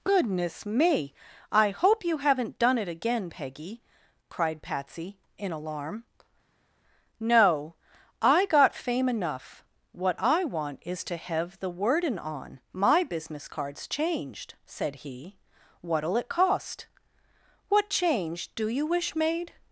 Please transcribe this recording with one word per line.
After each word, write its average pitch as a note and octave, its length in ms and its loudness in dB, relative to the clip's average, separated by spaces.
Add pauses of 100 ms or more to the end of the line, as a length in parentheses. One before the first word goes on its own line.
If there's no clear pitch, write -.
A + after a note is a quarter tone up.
"Goodness G3+ 600 0
me! A3 480 0 (380)
I G#3+ 180 4
hope G4 340 2
you E4+ 140 0
haven't C4+ 400 0
done B3 220 2
it G3 80 -2
again, F3+ 420 -2
Peggy," D#3+ 560 -10 (460)
cried D#3+ 340 -2
Patsy, E3 560 -6 (180)
in G3 140 -4
alarm. D#3 540 -6 (1160)
"No; F#3+ 560 4 (440)
I D#4 260 6
got C#4+ 280 6
fame B3+ 340 0
enough. F3 560 -4 (280)
What F#3 260 0
I D4 240 2
want D3+ 400 -4
is F3 220 -6
to F3 120 -4
hev E3+ 440 -4
the F#3 100 -2
wordin' A#3 480 0
on C#3 400 -8 (140)
my B3 320 4
business D#3+ 420 -6
cards C#3+ 400 -8
changed," B3 680 -4 (120)
said C#3+ 300 -6
he. C#3+ 400 -12 (440)
"What'll E3 360 0
it A#3+ 120 -2
cost?" - 580 0 (840)
"What G#4 200 4
change F#3 680 -2
do A3 100 0
you B3+ 180 0
wish E4+ 300 -2
made?" E4 380 0 (180)